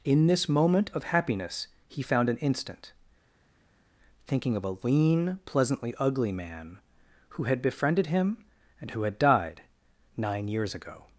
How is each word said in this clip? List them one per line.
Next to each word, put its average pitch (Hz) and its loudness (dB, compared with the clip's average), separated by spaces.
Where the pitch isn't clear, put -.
In 147 4
this 180 2
moment 170 2
of 151 -4
happiness 110 -4
he - -8
found 123 2
an 120 0
instant, - -4
thinking 127 0
of 95 -4
a 95 -4
lean, 165 2
pleasantly 123 0
ugly 135 0
man 85 -10
who - -6
had 123 0
befriended 147 0
him 185 -2
and 107 -12
who 110 -4
had 104 -2
died 101 4
nine 104 -4
years 107 -2
ago. - -14